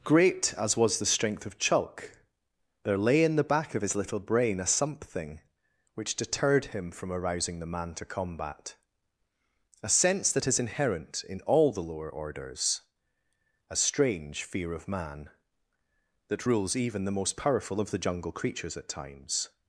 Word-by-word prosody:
Great 180 +4 +5
as 110 -1 +2
was 115 -1 +4
the 105 - -3
strength 105 +2 +2
of - - -12
Chulk - - 0 0.7
there 100 -2 +1
lay 120 +10 +5
in 160 -1 +4
the 145 - +4
back 150 0 0
of 110 - -2
his 100 -1 0
little 100 +1 -3
brain 110 -1 +1
a 90 - -6
something 90 - 0 0.5
which - - -3
deterred 140 -1 +2
him 95 -9 -8
from 95 - -10
arousing 90 -1 -2
the 80 - -9
man 85 0 -6
to - - -8
combat, 85 -6 -8 1.1
a - - -7
sense 185 +1 +6
that 135 0 0
is 130 - +5
inherent 120 -5 -2
in 95 -1 -9
all 150 -5 +5
the 95 - -5
lower 80 -1 -8
orders, 75 -4 -2 0.9
a - - -6
strange 90 - +2
fear 85 -3 -6
of 80 0 -10
man, 75 -7 -7 1.0
that 105 +4 -4
rules 110 -4 +2
even 120 -6 -2
the 100 - -2
most 95 -2 -1
powerful 95 - 0
of 105 -1 -2
the 100 - -2
jungle 85 -1 -4
creatures - - -5
at - - -13
times. 70 0 -4
100 Hz, 165 wpm, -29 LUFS, 85-120 Hz, 1.1 s, sense